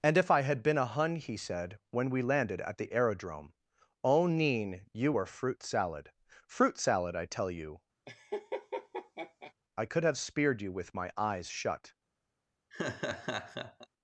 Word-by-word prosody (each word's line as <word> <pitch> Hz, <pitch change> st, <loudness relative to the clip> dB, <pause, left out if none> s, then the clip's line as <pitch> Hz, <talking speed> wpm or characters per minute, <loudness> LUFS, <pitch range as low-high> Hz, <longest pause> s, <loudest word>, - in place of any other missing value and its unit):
"And 150 Hz, +4 st, +7 dB
if 185 Hz, -, +6 dB
I -, -, +8 dB
had 135 Hz, -3 st, 0 dB
been 150 Hz, -1 st, +5 dB
a 130 Hz, -, +3 dB
Hun!" 155 Hz, +6 st, +1 dB
he 125 Hz, -8 st, -7 dB
said, 90 Hz, +1 st, -6 dB
when 125 Hz, +2 st, +1 dB
we 130 Hz, 0 st, +1 dB
landed 135 Hz, -2 st, +2 dB
at 105 Hz, +1 st, -6 dB
the -, -, -5 dB
aerodrome. 95 Hz, -11 st, 0 dB, 0.5 s
"Oh, 145 Hz, +7 st, +7 dB
neen! 115 Hz, -, +1 dB
you 135 Hz, +7 st, +2 dB
were 150 Hz, -, +2 dB
fruit 130 Hz, 0 st, -4 dB
salad! -, -, -2 dB, 0.3 s
Fruit -, -, +3 dB
salad, 90 Hz, -1 st, +2 dB
I 85 Hz, -, -2 dB
tell 95 Hz, +1 st, -3 dB
you! 80 Hz, -1 st, -10 dB, 1.9 s
I -, -, -1 dB
could 170 Hz, -, 0 dB
have 155 Hz, -5 st, +4 dB
speared 140 Hz, -3 st, +1 dB
you 100 Hz, -2 st, -5 dB
with 95 Hz, -, -8 dB
my 90 Hz, -2 st, -5 dB
eyes 105 Hz, -5 st, -1 dB
shut." -, -, -4 dB
120 Hz, 150 wpm, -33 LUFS, 95-145 Hz, 1.9 s, I